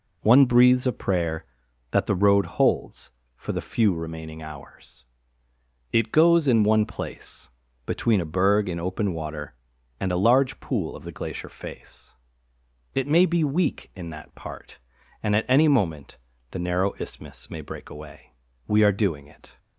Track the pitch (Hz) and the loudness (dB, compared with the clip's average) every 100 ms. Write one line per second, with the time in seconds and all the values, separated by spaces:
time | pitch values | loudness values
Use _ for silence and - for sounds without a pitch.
0 | _ _ 107 131 127 123 123 127 127 - | _ _ 4 6 6 6 6 4 0 -4
1 | - 92 85 80 _ _ _ _ _ 104 | -2 0 0 -4 _ _ _ _ _ -2
2 | - 95 101 101 90 - 135 82 107 - | 0 2 4 4 0 2 2 2 -8 -18
3 | - _ _ _ - 90 - - 110 82 | -20 _ _ _ -6 -6 -6 0 2 2
4 | 80 80 80 80 78 73 - - - - | -4 -6 -8 -10 -10 -10 -14 -20 -20 -20
5 | _ _ _ _ _ _ _ _ _ 113 | _ _ _ _ _ _ _ _ _ 0
6 | 107 156 170 170 143 117 107 110 104 - | 2 4 4 4 4 2 4 2 0 -4
7 | 82 - - - - _ _ _ - 90 | -8 -8 -18 -20 -20 _ _ _ -8 -4
8 | 117 104 80 87 98 104 98 85 90 - | 2 0 0 0 2 2 0 -4 -4 -2
9 | 101 82 78 76 76 _ _ _ _ _ | -4 -2 -6 -6 -10 _ _ _ _ _
10 | 95 90 107 131 131 - - 117 80 67 | -2 2 4 4 2 -6 -4 -2 -2 -6
11 | 80 80 82 - - - 85 73 - - | -10 -6 -8 -8 -12 -10 -10 -10 -16 -20
12 | - _ _ _ _ _ _ _ _ 135 | -20 _ _ _ _ _ _ _ _ -6
13 | 131 160 180 170 147 147 156 - - - | 0 2 2 0 0 0 -2 -4 -16 -10
14 | 85 76 - - - 73 - - _ _ | -8 -10 -14 -12 -10 -10 -14 -20 _ _
15 | _ _ 107 104 - 135 160 131 87 76 | _ _ -2 -2 2 2 4 2 0 -6
16 | 69 - _ _ _ 92 90 90 98 - | -14 -20 _ _ _ -6 -2 0 0 -2
17 | 87 - 76 - - 82 73 78 - 73 | -10 -8 -14 -14 -12 -10 -8 -12 -10 -12
18 | 76 73 _ _ _ _ - 107 104 98 | -12 -16 _ _ _ _ 0 4 4 4
19 | 101 73 71 - - _ _ | -2 -2 -14 -20 -20 _ _